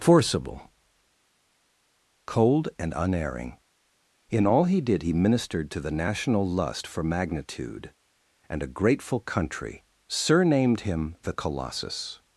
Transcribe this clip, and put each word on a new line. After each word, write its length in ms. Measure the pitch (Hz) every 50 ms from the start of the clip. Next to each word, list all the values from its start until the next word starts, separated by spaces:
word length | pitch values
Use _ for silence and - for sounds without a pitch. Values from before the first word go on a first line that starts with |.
Forcible, 680 | - 175 170 165 120 - - 78 64 64 - 67 - - _ _ _ _ _ _ _ _ _ _ _ _ _ _ _ _ _ _ _ _ _ _ _ _ _ _ _ _ _ _ _
cold 460 | - - 120 110 117 139 156 156 - - -
and 160 | 82 82 -
unerring, 600 | 73 85 92 95 85 78 69 62 60 62 62 - _ _ _ _ _ _ _ _ _ _ _ _ _ _ _
in 160 | - 113 101
all 200 | 98 110 139 180
he 160 | 180 190 185
did 220 | 139 120 101 82 82
he 100 | 85 80
ministered 580 | 82 92 104 120 120 - - - 87 78 73
to 80 | - 87
the 100 | 71 78
national 560 | 73 80 82 95 107 - - 143 117 101 98
lust 400 | 92 90 92 85 65 55 - -
for 200 | - - - 80
magnitude; 880 | 80 85 90 92 82 82 76 69 - - - 67 58 53 55 - - _ _ _ _ _ _ _ _ _ _ _ _
and 140 | 80 76 71
a 100 | 65 65
grateful 460 | - 95 113 143 - - - 135 117
country 640 | - - - 104 82 71 - - 69 53 - - _ _ _ _ _ _
surnamed 720 | - - - - 151 175 185 170 147 135 131 123 117 -
him 340 | - 107 85 80 78 78 87 _
the 100 | - 95
Colossus. 840 | - - - 85 71 69 64 60 - - - - - - - - - - _ _ _